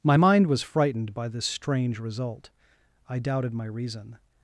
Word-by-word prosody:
My 145 -2 +7
mind 190 +4 +8
was 135 -6 +2
frightened 125 -9 0
by 120 +1 -6
this 115 -1 -5
strange 125 -6 -1
result: 115 +1 -7 0.6
I 125 0 -4
doubted 130 -1 -2
my 115 -1 -6
reason. 115 0 -9
120 Hz, 165 wpm, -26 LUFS, 115-140 Hz, 0.6 s, mind